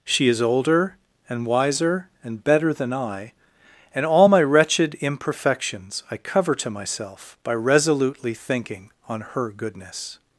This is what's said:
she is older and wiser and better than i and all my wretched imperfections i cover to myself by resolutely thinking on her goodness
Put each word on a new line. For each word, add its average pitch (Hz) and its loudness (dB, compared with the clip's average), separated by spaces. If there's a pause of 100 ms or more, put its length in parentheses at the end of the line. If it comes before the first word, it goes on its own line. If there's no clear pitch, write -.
she - 0
is 117 2
older 143 0 (320)
and 120 -6
wiser 143 0 (140)
and 113 -10
better 151 2
than 127 -6
i 110 -8 (600)
and 135 -4
all 165 6
my 196 6
wretched 151 4
imperfections 139 -6
i 113 -6
cover 175 -2
to - -8
myself 101 -12
by 117 -4
resolutely 135 2
thinking 110 -8 (180)
on 110 -8
her 117 -6
goodness 101 -12 (180)